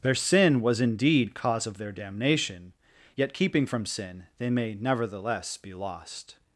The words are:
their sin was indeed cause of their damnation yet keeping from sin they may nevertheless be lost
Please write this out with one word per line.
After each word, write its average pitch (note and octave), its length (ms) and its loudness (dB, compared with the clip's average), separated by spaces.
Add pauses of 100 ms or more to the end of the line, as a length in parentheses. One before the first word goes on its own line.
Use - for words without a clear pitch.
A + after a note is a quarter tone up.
their C3 140 4
sin E3+ 460 6
was A#2 200 2
indeed B2 520 2
cause A2+ 340 -2
of G2+ 100 -10
their G#2 140 -8
damnation G2+ 800 -2 (420)
yet C3+ 180 0
keeping D#3+ 340 2
from A2+ 220 -2
sin F#2 380 -10 (140)
they B2 120 -2
may A#2 240 0
nevertheless A2 840 -2
be G2 160 -16
lost F#2 640 -10 (180)